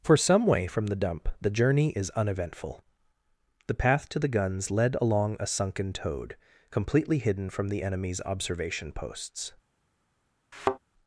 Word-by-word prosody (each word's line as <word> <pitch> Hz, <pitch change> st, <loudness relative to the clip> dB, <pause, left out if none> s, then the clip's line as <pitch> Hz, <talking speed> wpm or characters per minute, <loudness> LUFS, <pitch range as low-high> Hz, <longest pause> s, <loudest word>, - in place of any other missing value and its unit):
For 155 Hz, -, +8 dB
some 195 Hz, +9 st, +6 dB
way 90 Hz, -, +4 dB
from 105 Hz, +3 st, -2 dB
the 100 Hz, -, -1 dB
dump 95 Hz, -5 st, -3 dB
the -, -, +1 dB
journey 135 Hz, +7 st, +4 dB
is 95 Hz, -3 st, -2 dB
uneventful. 95 Hz, -6 st, -4 dB, 0.9 s
The -, -, -1 dB
path 130 Hz, +4 st, +3 dB
to -, -, -2 dB
the 145 Hz, -, +1 dB
guns 95 Hz, -4 st, -1 dB
led 120 Hz, +6 st, +3 dB
along 105 Hz, -2 st, +2 dB
a 100 Hz, -, -4 dB
sunken 95 Hz, 0 st, -2 dB
toad, -, -, -6 dB, 0.3 s
completely 150 Hz, +9 st, +2 dB
hidden 100 Hz, -5 st, -1 dB
from 100 Hz, +1 st, -4 dB
the 100 Hz, -2 st, -3 dB
enemy's 95 Hz, -1 st, -3 dB
observation 95 Hz, -2 st, -4 dB
posts. -, -, -8 dB
100 Hz, 145 wpm, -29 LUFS, 95-125 Hz, 0.9 s, For